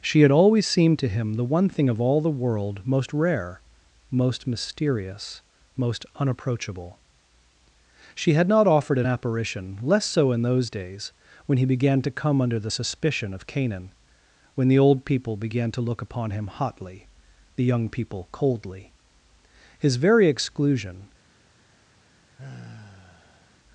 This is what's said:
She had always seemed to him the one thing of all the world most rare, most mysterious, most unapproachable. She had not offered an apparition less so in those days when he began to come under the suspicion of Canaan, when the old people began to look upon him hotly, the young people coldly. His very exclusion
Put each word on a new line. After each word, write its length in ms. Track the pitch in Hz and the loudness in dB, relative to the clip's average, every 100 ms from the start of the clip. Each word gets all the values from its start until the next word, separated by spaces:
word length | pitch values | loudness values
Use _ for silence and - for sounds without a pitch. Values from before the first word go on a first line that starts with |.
She 200 | - 151 | 2 6
had 100 | 143 | 6
always 360 | 143 202 220 - | 8 6 4 2
seemed 300 | - 165 156 | 2 4 4
to 80 | 127 | 0
him 280 | 107 107 | -2 -4
the 100 | 110 | -4
one 240 | 123 160 190 | -2 0 0
thing 180 | - 135 | 2 0
of 140 | 110 | 2
all 200 | 120 151 | 0 2
the 80 | 160 | 0
world 520 | 143 123 107 101 98 | -2 -2 -2 -4 -6
most 300 | 104 135 131 | -2 -2 -2
rare, 480 | 147 170 143 90 - _ _ _ _ _ | -2 0 -2 -6 -12 _ _ _ _ _
most 380 | 127 127 123 - | 0 0 -2 -6
mysterious, 960 | 117 - - 147 117 95 101 - - _ _ _ - | -6 -8 -4 -2 -2 -6 -12 -16 -18 _ _ _ -4
most 300 | 120 110 - | -4 -4 -10
unapproachable. 800 | - 139 123 135 120 - 87 87 - _ _ _ _ _ _ _ _ _ _ - | -4 -4 -2 -6 -6 -8 -12 -14 -18 _ _ _ _ _ _ _ _ _ _ -20
She 180 | - - | -2 2
had 160 | 156 180 | 2 4
not 180 | 220 202 | 4 6
offered 300 | 156 - 131 | 4 2 0
an 100 | |
apparition 760 | 123 123 120 113 110 107 92 98 | 0 -2 -2 -4 -4 -8 -10 -8
less 240 | 123 208 - | 0 0 2
so 240 | 170 139 | 2 2
in 120 | 117 | 2
those 280 | 120 127 117 | 2 0 0
days 420 | 107 92 98 - _ _ - - | -6 -10 -12 -14 _ _ -14 0
when 120 | 131 | 2
he 80 | 131 | 2
began 340 | 127 139 135 | 2 2 2
to 100 | 139 | 0
come 280 | - 151 139 | -2 0 2
under 200 | 123 117 | 2 -2
the 100 | 107 | -4
suspicion 640 | - 117 - 156 - 107 | -6 -8 -2 -2 -2 -8
of 160 | 95 - | -10 -8
Canaan, 420 | 143 127 95 95 _ _ _ _ _ _ | -4 -4 -6 -12 _ _ _ _ _ _
when 140 | - 131 | 0 4
the 100 | 135 | 6
old 280 | 139 135 - | 6 4 0
people 320 | 131 123 104 | -4 -2 -6
began 340 | 113 117 117 | -4 -4 -4
to 80 | 127 | -4
look 220 | 117 117 | -4 -6
upon 280 | 113 123 110 | -8 -8 -6
him 180 | 104 101 | -6 -8
hotly, 600 | - 131 - 92 95 - _ _ _ _ - | -6 -8 -6 -16 -16 -20 _ _ _ _ -2
the 80 | |
young 240 | 123 120 113 | 0 0 -2
people 400 | - 110 98 90 - | -6 -8 -8 -12 -2
coldly. 540 | 139 117 98 95 101 _ _ _ _ _ _ _ _ _ | 0 0 -6 -14 -18 _ _ _ _ _ _ _ _ _
His 160 | 147 123 | 0 2
very 320 | 170 233 180 | 4 6 4
exclusion 800 | 123 - - 143 131 95 92 101 _ _ _ _ _ _ _ _ _ _ _ _ _ 135 123 117 113 104 95 92 82 _ _ _ _ _ | 2 -6 -2 0 0 -4 -14 -20 _ _ _ _ _ _ _ _ _ _ _ _ _ -20 -18 -18 -18 -20 -20 -20 -20 _ _ _ _ _